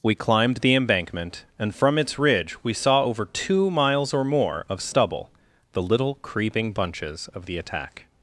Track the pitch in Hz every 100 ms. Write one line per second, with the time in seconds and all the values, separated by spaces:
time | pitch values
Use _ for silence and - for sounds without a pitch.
0 | 110 107 - 110 120 120 131 131 120 98
1 | 85 - 92 - - - 107 - 139 151
2 | 147 - 147 104 101 - 120 107 139 139
3 | 123 113 104 - - 190 190 165 139 143
4 | 139 143 135 143 98 76 - 95 - 135
5 | 101 80 - _ _ _ _ 95 90 117
6 | 135 139 - 107 110 110 113 104 90 -
7 | 78 78 - 95 90 87 - 78 69 -
8 | _ _